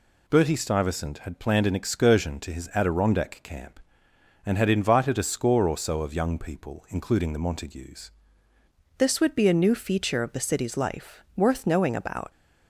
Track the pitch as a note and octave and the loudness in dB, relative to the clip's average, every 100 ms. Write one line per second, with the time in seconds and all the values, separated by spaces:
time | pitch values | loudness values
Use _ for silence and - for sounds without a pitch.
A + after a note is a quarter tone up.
0 | _ _ _ D3+ D3+ D3 - G2+ F#2 - | _ _ _ 4 4 0 0 0 0 -2
1 | D2+ D2 - F2 - G#2+ G2+ F#2 - - | -8 -8 -12 -6 0 2 2 0 -4 2
2 | A#2+ A2 D#2+ C#2+ - E2+ E2+ G#2 F#2+ E2+ | 6 6 2 -8 -8 -10 -4 0 0 2
3 | G#2 F#2 D2 - - C#2 B1+ - - _ | 2 2 -2 -8 -14 -12 -14 -20 -20 _
4 | _ _ _ _ - G2 G#2+ G#2+ G2 A#2+ | _ _ _ _ -4 0 2 2 4 4
5 | C3 A2 F#2 - A#2+ B2 F2+ D2+ - D#2+ | 2 -2 -4 -2 2 2 2 -2 -4 -4
6 | D2+ D#2+ E2 E2 - C#2+ - C#2+ _ F#2 | -4 -2 -2 -2 -6 -12 -14 -18 _ -8
7 | - A2 E2+ D2+ E2+ F2 D2 C2+ C2 C#2+ | -2 0 0 -2 -4 -6 -10 -14 -18 -18
8 | - _ _ _ _ _ _ _ _ _ | -20 _ _ _ _ _ _ _ _ _
9 | C4 - D#4 D4+ G3+ E3+ F#3+ A#3 - F#3 | 0 2 0 4 4 6 4 2 -2 -4
10 | - B2 A#2 D3 - C#3+ A#2+ - B2+ - | -2 -4 -4 -6 -4 -2 -2 -4 -4 -6
11 | - - _ - G#3+ B3+ - E3+ E3+ A2+ | -16 -20 _ 0 2 2 0 2 0 -2
12 | - - - _ _ _ | -6 -8 -10 _ _ _